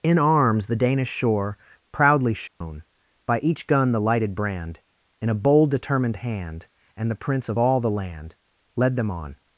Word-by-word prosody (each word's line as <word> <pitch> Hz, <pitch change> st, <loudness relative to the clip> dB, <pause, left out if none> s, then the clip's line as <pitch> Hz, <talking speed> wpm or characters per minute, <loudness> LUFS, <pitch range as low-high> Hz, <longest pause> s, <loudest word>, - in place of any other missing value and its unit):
In 170 Hz, +1 st, +4 dB
arms 145 Hz, -, +3 dB
the 115 Hz, -, -3 dB
Danish 125 Hz, +2 st, +1 dB
shore 105 Hz, -3 st, -1 dB, 0.3 s
Proudly 145 Hz, -5 st, +4 dB
shone; 80 Hz, -6 st, -11 dB, 0.4 s
By 120 Hz, -1 st, +1 dB
each 160 Hz, +2 st, -2 dB
gun 135 Hz, -4 st, +3 dB
the 115 Hz, -2 st, 0 dB
lighted 110 Hz, -1 st, 0 dB
brand, 90 Hz, -5 st, -6 dB, 0.4 s
In 110 Hz, -, -2 dB
a 115 Hz, -, 0 dB
bold 145 Hz, +8 st, +5 dB
determined 130 Hz, -4 st, -1 dB
hand, 90 Hz, -8 st, -8 dB, 0.3 s
And 115 Hz, +1 st, -3 dB
the 110 Hz, -, -7 dB
Prince 135 Hz, -3 st, -3 dB
of -, -, -2 dB
all 130 Hz, +2 st, +3 dB
the 115 Hz, -2 st, 0 dB
land 85 Hz, -6 st, -8 dB, 0.4 s
Led 125 Hz, +1 st, +2 dB
them 115 Hz, -4 st, -2 dB
on! 75 Hz, -6 st, -10 dB
115 Hz, 175 wpm, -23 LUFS, 100-130 Hz, 0.4 s, bold